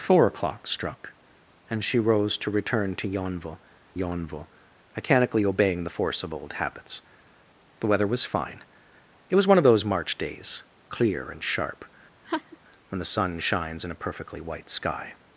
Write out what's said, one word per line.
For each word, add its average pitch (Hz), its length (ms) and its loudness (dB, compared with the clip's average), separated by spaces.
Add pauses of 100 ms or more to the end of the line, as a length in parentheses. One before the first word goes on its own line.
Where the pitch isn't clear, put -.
Four 175 240 6
o'clock - 400 -4
struck, - 480 -6 (560)
and 110 140 -2
she - 160 2
rose 107 400 2
to - 100 -4
return 101 460 0
to - 120 -6
Yonville 92 520 -4 (340)
Yonville, 85 560 -6 (460)
mechanically 117 520 2
obeying 92 400 2
the 85 40 -6
force - 320 -2
of 80 120 -6
old 73 180 -10
habits. - 500 -8 (800)
The - 80 0
weather 104 180 4
was 113 200 -2
fine. - 400 -4 (640)
It 190 80 4
was 190 100 4
one 196 100 10
of 165 60 6
those 110 220 8
March 95 320 -2
days, - 460 -6 (260)
clear 87 400 0
and 80 120 -12
sharp, - 440 -4 (1040)
when 92 100 -4
the 87 60 -4
sun 90 340 0
shines 82 460 -2
in 87 60 -6
a 78 100 -10
perfectly - 400 -8
white 80 260 -10
sky. - 460 -4 (220)